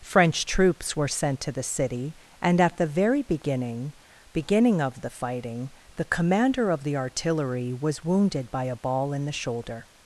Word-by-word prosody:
French 175 -5 +4
troops 185 -3 +2
were 150 -1 0
sent 140 -1 -1
to 150 - -4
the 130 -2 -6
city, 130 +2 -3 0.3
and 175 0 +4
at 175 -2 +5
the 175 - +2
very 205 - +2
beginning 135 - -3 0.4
beginning 205 - +4
of 135 -2 -3
the - - -6
fighting 125 0 -7 0.3
the 165 - -3
commander 205 +7 +3
of 160 -4 -1
the 145 -1 -2
artillery 130 -2 -2
was 145 +4 -3
wounded 175 - +1
by 130 -1 -3
a 130 -1 -4
ball 130 +4 -2
in 140 0 -3
the 145 - -4
shoulder. 120 -4 -6
145 Hz, 175 wpm, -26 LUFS, 130-175 Hz, 0.4 s, at